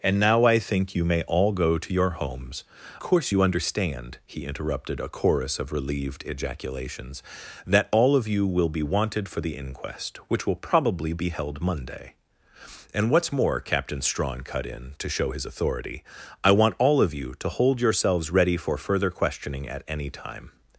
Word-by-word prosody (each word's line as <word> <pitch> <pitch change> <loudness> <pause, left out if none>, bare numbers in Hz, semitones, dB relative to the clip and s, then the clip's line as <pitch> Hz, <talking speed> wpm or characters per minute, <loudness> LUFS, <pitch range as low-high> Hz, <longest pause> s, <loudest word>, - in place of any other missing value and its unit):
"And 95 +1 +3
now 110 +3 +6
I 115 -1 +7
think 95 -3 -1
you 85 -1 +1
may 85 -1 +2
all 95 +5 +2
go 85 -4 +2
to 85 - -7
your 95 0 +2
homes... 65 -6 -7 0.3
Course 170 - +1
you 95 -1 +3
understand," 85 - -1
he - - -10
interrupted 70 -1 -5
a - - -6
chorus - - +1
of - - -5
relieved 70 -2 -4
ejaculations, 65 0 -7 0.4
"that - - +4
all 125 +6 +6
of 120 -5 +2
you 100 -2 +1
will 90 -3 +1
be 80 0 -3
wanted 100 +5 -1
for - - -5
the 80 -3 -4
inquest, 70 -2 -8
which - - -1
will - - +2
probably 80 -2 +1
be 90 +1 -3
held 75 -2 -6
Monday." 85 -9 -5 0.8
"And 105 +3 +1
what's 165 +2 +4
more," 140 - +1
Captain 70 -3 -2
Strawn 65 -2 0
cut - - -6
in, 65 +3 -11
to - - -5
show - - -1
his - - -5
authority, - - -4 0.4
"I 100 - +8
want 110 +2 +5
all 140 +3 +5
of 80 - +3
you 65 -3 -7
to - - -3
hold 125 0 +2
yourselves 90 -8 +3
ready 90 -1 +4
for 85 - -3
further 100 -1 0
questioning 70 -5 -4
at 70 +2 -8
any 75 -2 -5
time." - - -12
85 Hz, 180 wpm, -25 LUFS, 70-100 Hz, 0.8 s, I